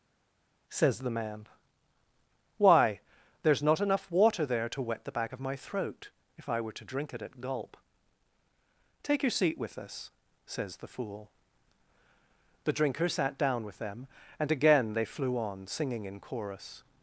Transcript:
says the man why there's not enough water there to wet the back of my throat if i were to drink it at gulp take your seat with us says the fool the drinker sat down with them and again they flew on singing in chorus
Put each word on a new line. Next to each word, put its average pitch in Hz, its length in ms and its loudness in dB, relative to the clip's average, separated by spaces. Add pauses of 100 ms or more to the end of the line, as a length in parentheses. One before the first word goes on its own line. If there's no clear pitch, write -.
(680)
says 127 280 2
the 127 120 -4
man 110 360 -6 (1120)
why 147 420 8 (420)
there's 143 200 4
not 151 180 4
enough 196 300 0
water 185 340 4
there 117 260 0
to - 120 -6
wet 113 240 -4
the 135 60 -6
back 117 220 -4
of 123 100 -12
my 135 160 -4
throat - 520 -6 (280)
if - 120 -12
i 117 120 0
were 110 120 -6
to - 120 -14
drink 135 280 -6
it 107 100 -8
at 123 180 -12
gulp 123 360 -6 (1300)
take 285 200 0
your 269 100 2
seat - 260 0
with 117 200 -8
us - 340 -14 (340)
says 98 320 -8
the 120 100 -12
fool 107 420 -10 (1300)
the 151 100 0
drinker 151 360 0
sat 139 280 -2
down 123 280 0
with 101 140 -12
them 110 280 -8 (320)
and 151 120 0
again 135 420 6
they 113 120 0
flew 127 320 -4
on 98 300 -6
singing 123 380 -4
in 98 160 -10
chorus 101 640 -10 (180)